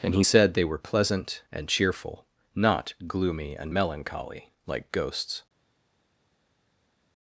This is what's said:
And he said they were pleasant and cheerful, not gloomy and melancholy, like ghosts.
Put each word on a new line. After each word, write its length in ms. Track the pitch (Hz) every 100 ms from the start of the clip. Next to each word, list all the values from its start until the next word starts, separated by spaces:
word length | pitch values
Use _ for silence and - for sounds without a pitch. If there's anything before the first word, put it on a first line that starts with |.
And 120 | 92
he 80 | 92
said 340 | 98 113 101
they 100 | 82
were 140 | 82 78
pleasant 640 | - 110 104 98 - - _
and 160 | - -
cheerful, 560 | - 95 - - - _ _ _
not 400 | - 107 92 - - 85
gloomy 500 | 95 92 80 73 73
and 180 | 80
melancholy, 760 | 92 98 76 76 - - - - _ -
like 260 | 65 -
ghosts. 520 | 95 71 - - - _ _ _ _ _ _ _ _ _ _ _ _ _ _ _ _ _ _